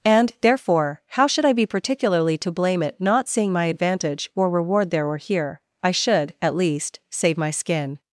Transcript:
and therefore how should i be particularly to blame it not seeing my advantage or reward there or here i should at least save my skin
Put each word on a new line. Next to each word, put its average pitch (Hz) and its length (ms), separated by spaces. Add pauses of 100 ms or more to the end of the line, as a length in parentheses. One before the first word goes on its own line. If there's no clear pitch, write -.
and 220 380
therefore 165 680
how 269 180
should 302 180
i 277 80
be 226 120
particularly 185 760
to 180 120
blame 180 300
it 151 180
not 208 300
seeing 208 240
my 170 140
advantage 165 680
or 190 160
reward 175 420
there 151 160
or 151 100
here 156 420 (240)
i 185 80
should 175 500
at 151 140
least 165 440 (100)
save 165 260
my 156 140
skin 147 500 (200)